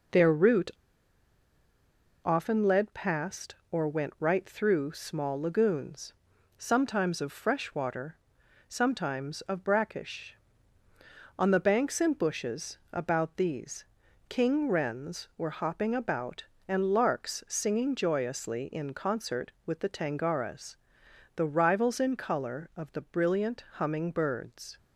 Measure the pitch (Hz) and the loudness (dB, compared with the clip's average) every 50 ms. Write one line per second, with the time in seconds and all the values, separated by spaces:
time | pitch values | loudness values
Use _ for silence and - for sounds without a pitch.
0 | _ _ - 180 170 165 156 151 180 226 247 190 170 - - _ _ _ _ _ | _ _ 6 6 8 8 6 8 6 6 6 6 0 -2 -10 _ _ _ _ _
1 | _ _ _ _ _ _ _ _ _ _ _ _ _ _ _ _ _ _ _ _ | _ _ _ _ _ _ _ _ _ _ _ _ _ _ _ _ _ _ _ _
2 | _ _ _ _ _ 170 165 165 - - 220 220 208 196 185 196 214 - _ - | _ _ _ _ _ 0 0 0 2 0 0 2 4 6 4 4 2 0 _ -6
3 | - 202 165 151 151 190 - - - - - _ _ _ - 165 160 151 147 160 | -2 -2 -2 0 -2 -6 -8 -12 -16 -16 -18 _ _ _ -2 -2 0 0 0 -2
4 | 147 - - _ 156 156 180 190 - - - - 208 214 190 156 139 147 - - | -2 -2 -4 _ 0 2 2 2 -2 -6 -8 -2 2 2 2 2 0 -4 -8 -10
5 | - - - 156 143 139 139 139 151 170 170 214 226 214 175 139 127 127 - - | -12 -8 -6 -4 -2 -2 -4 -4 -4 -2 2 2 2 2 2 -2 -4 -8 -12 -14
6 | - - _ _ _ _ _ _ _ _ _ _ - - 233 254 277 233 - 214 | -16 -16 _ _ _ _ _ _ _ _ _ _ -2 2 2 2 2 2 0 0
7 | 185 180 170 - 151 143 - - - 214 269 277 - - _ 151 135 127 - 127 | 0 0 0 -2 -4 -6 -8 -2 -2 -2 0 0 -4 -8 _ -4 -4 -4 -4 -6
8 | 131 156 - _ _ _ _ _ _ _ _ _ _ _ - - 247 262 247 - | -10 -10 -14 _ _ _ _ _ _ _ _ _ _ _ -2 0 0 0 2 0
9 | 175 143 135 131 135 143 156 - - - 190 180 - 196 202 214 220 - - - | -2 -4 -2 -4 -6 -8 -8 -10 -6 -6 -8 -4 0 2 2 2 2 0 -6 -10
10 | - - - - - - - _ _ _ _ _ _ _ _ _ _ _ _ _ | -10 -10 -14 -14 -16 -18 -20 _ _ _ _ _ _ _ _ _ _ _ _ _
11 | - - - - - - _ - 185 196 190 180 - 196 196 226 277 277 - - | -20 -20 -20 -20 -20 -18 _ 0 4 4 4 4 4 4 4 4 2 -2 0 0
12 | 339 330 285 - 170 156 151 - - 123 113 151 - - - _ _ _ - 175 | 2 2 2 2 0 -2 0 -2 -6 -6 -6 -6 -8 -12 -14 _ _ _ -6 -6
13 | 160 - 170 160 160 156 _ - 185 175 139 113 - - - - - _ _ _ | 0 0 2 2 0 -2 _ -2 -2 -2 -2 -6 -10 -12 -16 -18 -18 _ _ _
14 | _ _ _ _ _ _ - - 240 247 277 302 302 277 190 165 143 120 113 127 | _ _ _ _ _ _ 0 2 2 4 4 2 2 2 2 2 2 0 -2 -4
15 | 139 160 170 - - _ _ - 165 156 - - 175 156 170 - 214 220 233 262 | -8 -10 -10 -12 -14 _ _ -6 -6 -6 -4 -2 -4 -4 -2 -2 -2 0 0 -2
16 | 240 - 160 120 123 123 - - - _ _ _ _ - 190 190 190 190 196 220 | -2 -2 -2 -2 -4 -6 -10 -14 -20 _ _ _ _ -2 0 0 2 2 4 4
17 | 247 202 - - - - - - - _ - - - 214 208 226 247 285 262 - | 4 4 2 0 -4 -10 -10 -10 -10 _ -6 -2 0 0 0 2 0 0 0 0
18 | 190 170 156 139 127 120 143 - - - 113 120 135 156 - 160 147 139 131 - | 0 2 2 2 0 -2 -4 -6 -6 -4 -4 -4 -4 -6 -6 -6 -6 -6 -8 -4
19 | - 190 214 226 - - 123 123 - - _ _ _ - 160 - - 196 - - | -2 -2 -2 -2 -4 -4 -4 -4 -4 -8 _ _ _ -6 -4 -2 -4 -6 -4 -4
20 | 170 147 147 143 160 165 165 139 117 98 - - - - - _ _ _ _ _ | -4 -4 -2 -2 0 0 0 0 -2 -6 -8 -12 -16 -18 -18 _ _ _ _ _
21 | - - - - - _ _ - 165 151 143 165 170 165 190 202 233 247 233 - | -20 -20 -20 -20 -20 _ _ -2 -2 0 2 4 4 6 6 4 2 0 2 2
22 | 262 262 262 - - - 175 143 135 120 123 143 170 - _ - 156 - _ 151 | 0 0 0 -2 -2 -2 -2 -2 -2 -4 -6 -8 -10 -12 _ -10 -10 -8 _ -10
23 | 139 _ - 170 170 170 185 196 208 220 240 - - - - - 170 147 156 156 | -10 _ 0 2 2 2 2 2 0 -2 -4 -8 -14 -20 -6 -4 -2 -2 0 -2
24 | 165 175 160 170 160 147 127 117 - 117 _ - - - - _ _ _ _ | -4 -2 0 0 0 0 -2 -4 -8 -12 _ -16 -16 -16 -18 _ _ _ _